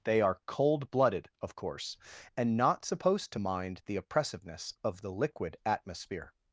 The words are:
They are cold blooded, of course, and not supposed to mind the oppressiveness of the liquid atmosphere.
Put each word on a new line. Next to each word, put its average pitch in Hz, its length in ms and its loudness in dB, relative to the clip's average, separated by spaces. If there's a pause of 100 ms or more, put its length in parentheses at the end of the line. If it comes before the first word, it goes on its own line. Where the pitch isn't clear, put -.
They 110 160 4
are 95 280 4
cold 147 420 2
blooded, 120 400 2 (120)
of 98 120 -6
course, - 420 -8 (400)
and 117 220 2
not 131 280 2
supposed 190 480 0
to 110 60 -4
mind 92 480 -2
the 101 120 -4
oppressiveness 90 840 -4
of 95 200 -2
the 101 100 -6
liquid 139 540 -4
atmosphere. 95 680 -4 (200)